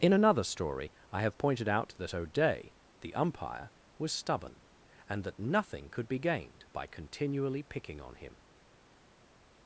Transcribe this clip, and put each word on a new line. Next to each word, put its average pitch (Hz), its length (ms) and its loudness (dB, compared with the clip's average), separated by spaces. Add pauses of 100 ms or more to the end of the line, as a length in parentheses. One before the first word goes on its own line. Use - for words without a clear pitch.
In 180 120 8
another 196 300 8
story 71 480 -2 (200)
I 98 100 -2
have 107 160 0
pointed 120 320 2
out 104 300 2
that 90 160 -4
O'Day, 87 580 0 (280)
the - 120 -10
umpire, 113 560 -2 (300)
was 156 120 -4
stubborn - 500 -4 (460)
and 101 160 -4
that 90 140 -8
nothing 107 520 -2
could 113 180 -6
be 131 100 -2
gained 131 540 -4
by - 160 -8
continually 139 760 -4
picking 80 380 -10
on 64 140 -14
him. - 240 -16 (1300)